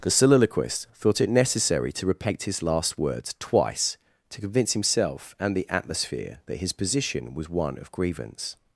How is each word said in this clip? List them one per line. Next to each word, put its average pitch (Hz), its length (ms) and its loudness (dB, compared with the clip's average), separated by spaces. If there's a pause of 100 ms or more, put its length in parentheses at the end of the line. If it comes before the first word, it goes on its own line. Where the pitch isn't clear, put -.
The 98 100 0
soliloquist 127 840 4
thought - 260 2
it - 80 4
necessary 107 640 2
to - 140 -2
repeat 95 360 -2
his 98 200 -4
last 80 340 0
words 69 400 -4
twice - 600 0 (340)
to - 100 -12
convince 104 320 0
himself 101 640 -2
and 101 160 0
the 92 140 -2
atmosphere 78 760 -4
that - 100 -6
his 90 160 -4
position 85 600 -4
was 78 140 -6
one 82 280 -2
of - 140 -16
grievance. 78 640 -6 (200)